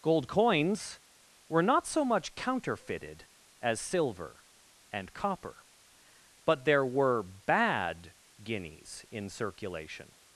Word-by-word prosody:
Gold 160 -4 +3
coins 205 - +3 0.5
were 165 +1 +4
not 315 - +5
so 315 - +1
much 215 - 0
counterfeited 80 - -5 0.4
as 115 -2 +1
silver 140 - -3 0.5
and 95 -3 -7
copper, 195 -3 -5 0.8
but 160 -5 +3
there 140 -3 +6
were 130 -2 +3
bad 90 -3 +1 0.3
guineas 95 -8 -9
in 100 -3 -8
circulation. 80 -3 -8
130 Hz, 105 wpm, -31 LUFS, -, 0.8 s, there